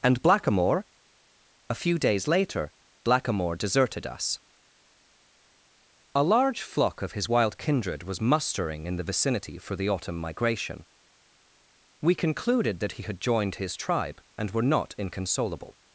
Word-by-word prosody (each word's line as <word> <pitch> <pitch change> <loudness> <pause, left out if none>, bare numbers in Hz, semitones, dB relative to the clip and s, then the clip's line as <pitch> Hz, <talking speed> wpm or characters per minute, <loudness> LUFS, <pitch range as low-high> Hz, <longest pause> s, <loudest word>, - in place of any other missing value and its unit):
And 125 0 +5
Blackamoor? 165 - +4 0.8
A 120 - -1
few 175 +6 +1
days 100 -6 +2
later 170 - +1 0.3
Blackamoor 115 -8 +2
deserted 105 +8 +1
us. - - -2 1.7
A 140 - +4
large 240 - +4
flock - - 0
of - - -5
his 105 +2 -2
wild 120 -2 +3
kindred 125 - -1
was 95 +2 -6
mustering 90 - +1
in 90 +1 -3
the 90 - -4
vicinity - - 0
for 100 - -7
the 95 +2 -2
autumn 85 -4 -2
migration. 100 +8 -3 1.1
We 175 +4 +4
concluded 170 - 0
that 105 - -2
he - - -10
had 105 -4 -7
joined 105 -5 +1
his 95 -2 -4
tribe - - -2 0.2
and 105 -3 -4
were 115 - 0
not 140 +5 +2
inconsolable. 95 -2 -3
110 Hz, 140 wpm, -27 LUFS, 95-145 Hz, 1.7 s, And